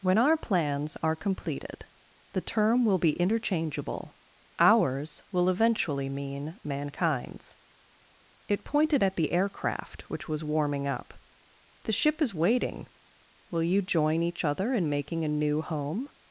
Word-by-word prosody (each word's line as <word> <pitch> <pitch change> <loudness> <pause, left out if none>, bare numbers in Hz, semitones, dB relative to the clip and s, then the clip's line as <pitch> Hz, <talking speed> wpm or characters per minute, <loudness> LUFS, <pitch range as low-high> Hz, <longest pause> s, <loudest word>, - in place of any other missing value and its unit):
"When 185 +1 +3
our 285 +8 +6
plans 155 - -1
are 160 0 +2
completed, 190 +3 -4 0.5
the - - 0
term 230 +3 +3
will 200 -4 +4
be 165 -3 +3
interchangeable. 175 -4 -2 0.4
'Ours' 140 +4 +4
will 180 -2 +2
eventually 180 -9 +1
mean 140 +4 -5
mankind's." 145 0 -3 0.9
It 205 - 0
pointed 295 -3 +3
at 190 -1 +2
the 160 -3 0
aircraft, 195 +3 -2
which - - -6
was 155 -1 -3
warming 145 -2 0
up. 140 -3 -4 0.7
"The - - -2
ship 305 +9 +2
is 260 -9 +2
waiting. 185 +10 +1 0.6
Will 165 -1 0
you 185 +4 +3
join 165 -3 +2
each 170 0 -2
other 190 - 0
in 180 -11 +1
making 145 +3 -2
a - - 0
new 150 0 +1
home?" 160 - -4
165 Hz, 140 wpm, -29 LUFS, 150-200 Hz, 0.9 s, our